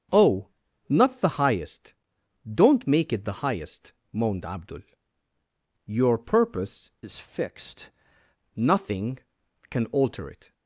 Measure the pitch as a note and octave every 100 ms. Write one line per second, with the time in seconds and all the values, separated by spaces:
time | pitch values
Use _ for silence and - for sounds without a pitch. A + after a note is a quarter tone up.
0 | _ G3+ F3+ G2 - _ _ _ _ D3+
1 | C4 - E3+ - C#3 G2 D2 - - _
2 | _ _ _ _ A2 G#2+ A3+ C#4 - D3
3 | D#3+ G#2+ G#2 G2+ C#3 G2+ D2 - - _
4 | _ G#2+ A2+ F#2+ F2+ F#2 - D2 - _
5 | _ _ _ _ _ _ _ _ - G#2+
6 | B2+ A#2 - A3+ A3+ G2+ G2+ - - _
7 | G#2 - - - A2 - - - - _
8 | _ _ _ _ _ - B2 G3 - F#2+
9 | G#2+ C3 _ _ _ _ _ B2 A2+ C#3
10 | C3 - C#2+ - - _